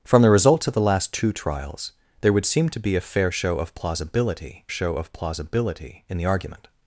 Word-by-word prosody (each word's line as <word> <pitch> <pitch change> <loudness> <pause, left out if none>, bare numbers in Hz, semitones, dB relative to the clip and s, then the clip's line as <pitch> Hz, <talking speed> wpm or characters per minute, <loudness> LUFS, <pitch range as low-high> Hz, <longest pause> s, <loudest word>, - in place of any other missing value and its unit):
From 125 - +6
the 115 - +8
results 135 +10 +6
of - - -1
the 110 - +1
last 100 -3 +1
two 110 - 0
trials, 70 -7 -7 0.3
there 105 - +5
would 100 - +2
seem 160 +2 +2
to 125 - -8
be 100 -4 -1
a 90 - 0
fair 95 -1 -1
show 90 0 -2
of 85 - -6
plausibility 85 +2 -4
show 85 -2 -3
of 80 - -7
plausibility 85 +7 -5
in 95 - -6
the 85 - -4
argument. 95 -1 -3
95 Hz, 210 wpm, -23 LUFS, 85-110 Hz, 0.3 s, the